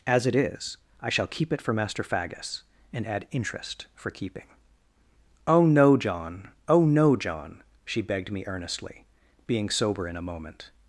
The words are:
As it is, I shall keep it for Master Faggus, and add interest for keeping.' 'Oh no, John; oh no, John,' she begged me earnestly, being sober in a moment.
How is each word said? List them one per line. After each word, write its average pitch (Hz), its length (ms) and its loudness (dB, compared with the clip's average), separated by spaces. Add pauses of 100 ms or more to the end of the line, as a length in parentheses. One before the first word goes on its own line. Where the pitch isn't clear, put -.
As 123 180 2
it 123 100 0
is, - 420 -2 (240)
I 117 80 -8
shall - 180 -2
keep 160 260 -4
it 147 80 -4
for 123 120 -2
Master 107 300 -2
Faggus, - 600 -8 (280)
and 110 160 -8
add 104 260 -6
interest - 640 -8
for - 160 -10
keeping.' - 380 -12 (1000)
'Oh 170 200 6
no, 143 300 8
John; 90 540 -6 (180)
oh 170 180 6
no, 151 300 6
John,' 82 460 -8 (220)
she - 180 -4
begged 98 300 -4
me 98 140 -6
earnestly, 92 580 -10 (420)
being 107 240 -2
sober 98 380 -2
in 85 80 -8
a 85 60 -8
moment. 82 480 -12 (180)